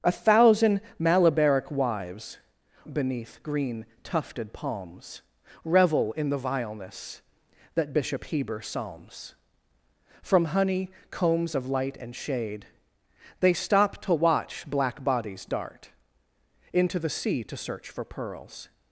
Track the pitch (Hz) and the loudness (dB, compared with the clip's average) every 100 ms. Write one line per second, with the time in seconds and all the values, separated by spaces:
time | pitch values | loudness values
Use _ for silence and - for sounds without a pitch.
0 | 180 - - 214 240 220 220 196 - - | 0 2 4 8 8 8 4 2 -4 -2
1 | 165 185 170 151 151 135 131 139 127 104 | 2 6 6 6 4 2 0 -2 0 -2
2 | 90 101 - - _ _ _ _ 151 147 | -6 -10 -14 -16 _ _ _ _ -8 -4
3 | 131 127 110 - 156 147 135 113 107 _ | -2 -4 -8 -12 -4 -2 -2 -4 -10 _
4 | - 165 - - 107 - 147 107 90 90 | -4 -4 -2 -8 -8 -8 -6 -6 -8 -16
5 | - - _ _ _ - 165 180 180 147 | -16 -18 _ _ _ -14 2 4 6 4
6 | 110 156 147 139 127 135 113 107 95 - | 0 -2 -2 -2 -2 -4 -4 -8 -12 -12
7 | - - _ _ _ _ - - 147 135 | -14 -16 _ _ _ _ -6 -4 0 -2
8 | 131 131 - 151 110 107 - 131 104 82 | -2 -6 -4 -4 -4 -6 -6 -6 -8 -10
9 | 98 - - _ _ _ _ _ _ _ | -16 -18 -18 _ _ _ _ _ _ _
10 | _ - - 185 165 180 190 185 185 - | _ -20 2 2 4 0 0 -2 -6 -12
11 | _ - 170 165 165 147 127 135 135 135 | _ 0 2 2 0 -2 -2 -2 -2 -6
12 | 120 120 - 127 110 104 - _ _ _ | -12 -10 -4 -4 -4 -8 -12 _ _ _
13 | _ _ - _ 185 175 - 202 202 - | _ _ -20 _ 2 2 2 4 4 0
14 | - 160 165 139 - - 143 139 131 - | 0 2 4 2 -2 -12 -4 0 0 0
15 | 135 127 110 95 - 120 90 - - _ | 0 0 -2 -10 -6 -4 -4 -12 -20 _
16 | _ _ _ _ _ _ _ 180 180 175 | _ _ _ _ _ _ _ 0 2 0
17 | 151 - 226 143 110 131 - 98 - - | -2 -4 -2 -2 -4 -10 -8 -8 -8 -10
18 | 113 - 113 85 69 - - _ _ | -10 -8 -8 -8 -12 -18 -20 _ _